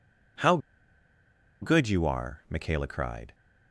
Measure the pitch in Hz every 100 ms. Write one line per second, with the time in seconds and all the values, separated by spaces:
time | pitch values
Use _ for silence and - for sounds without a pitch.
0 | _ _ _ - 151 175 - _ _ _
1 | _ _ _ _ _ _ 104 160 117 95
2 | 78 65 62 - _ 80 - 78 69 -
3 | 62 57 57 _ _ _ _